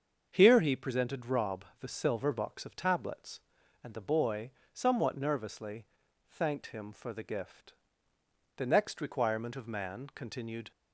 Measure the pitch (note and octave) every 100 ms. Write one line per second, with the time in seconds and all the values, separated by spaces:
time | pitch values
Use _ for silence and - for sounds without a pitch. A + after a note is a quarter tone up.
0 | _ _ _ - G3+ B3 D#3 C3 C#3+ B2
1 | B2 C3+ A#2+ B2+ G#2 F#2+ - _ - -
2 | D3+ A#2 C3+ A2+ G#2+ - - - F#3 F3
3 | G#2 - - - _ _ _ _ A#2+ A2
4 | G2 D#3+ B2 G#2+ A#2+ _ _ - B3+ A#3+
5 | C#3+ - C#3+ C#3+ G#2 - G#2+ A2 - _
6 | _ _ _ - D#3+ D3 - A2+ G#2 G#2
7 | B2 G#2+ - G#2 F2+ - - _ _ _
8 | _ _ _ _ _ - B2+ E3+ - -
9 | D3 - A2+ A2 A#2 C3 A2+ G#2+ F#2 G2+
10 | C#3 - A#2 B2+ A#2 A2+ A2 _ _